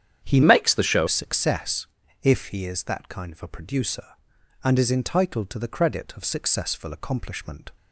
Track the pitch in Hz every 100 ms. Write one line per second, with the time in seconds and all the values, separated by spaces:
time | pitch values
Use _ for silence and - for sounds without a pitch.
0 | _ _ - 131 156 247 - - - -
1 | 82 - - - 160 101 - - - _
2 | _ _ 135 131 - 98 92 92 - 104
3 | - - 87 80 - - 82 135 120 -
4 | - _ _ _ _ _ 131 127 120 127
5 | 120 180 185 117 101 110 113 - 165 90
6 | - - - - - - 82 - 80 76
7 | - 127 - - - 73 - - _